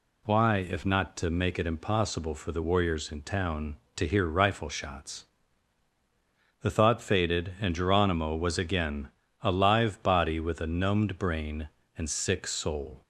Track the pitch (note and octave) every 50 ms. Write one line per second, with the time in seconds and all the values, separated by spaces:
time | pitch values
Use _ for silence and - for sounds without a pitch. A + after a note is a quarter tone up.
0 | _ _ _ _ _ G#2 G#2 A2 A2+ A2+ G#2+ G2 F#2 E2+ F#2 - - G2 F#2+ F#2+
1 | F2+ - - - - E2+ E2+ F2 F2+ F2+ F2+ - E2+ E2+ E2 D#2+ - - G#2+ A2
2 | G#2 - - E2+ D#2+ D#2+ D2+ D2+ - F2 D#2+ E2+ D#2+ D#2+ F2+ F2+ F2 E2+ D#2+ D#2
3 | - - D#2+ D2+ D2+ - - G2 F#2 F2 D#2 D2+ D2+ D2+ D2 - _ _ _ -
4 | F#2 D2 F#2 G#2 F#2 D#2+ D#2 F2+ G2 G2+ F#2+ - - D2+ - - - C#2 C#2 C#2
5 | - - - - - _ _ _ _ _ _ _ _ _ _ _ _ _ _ _
6 | _ _ _ _ _ _ _ _ _ _ _ _ - G#2 - - G#2+ A2 A#2+ -
7 | - - G#2+ F#2 F2 D#2+ E2+ F2 F2 F#2+ F2+ - A2 F#2+ E2+ F2 F2+ F2+ G2 G2+
8 | G2+ G2 F2+ E2 D#2 D#2 D#2+ D#2+ E2+ F2 E2 - F#2 E2+ F#2+ F2+ E2 D2+ D2 D2
9 | C#2+ - _ _ _ _ _ _ - G#2 F#2 F#2+ G2 G2 G#2+ A2+ A#2 G#2+ F#2+ -
10 | - G2 F#2 F2 E2 D#2+ D#2+ D#2+ D#2+ E2+ E2 - E2+ D#2 E2 F2 F#2+ G2 G#2 G#2
11 | G#2+ G2 F#2+ - G2+ F2+ D#2+ D#2+ D#2 D2+ D2+ D2+ D#2+ - _ _ _ _ _ -
12 | E2 D2+ - - - - F#2+ - - - - - - F2 D2+ D2 C#2 - - -
13 | _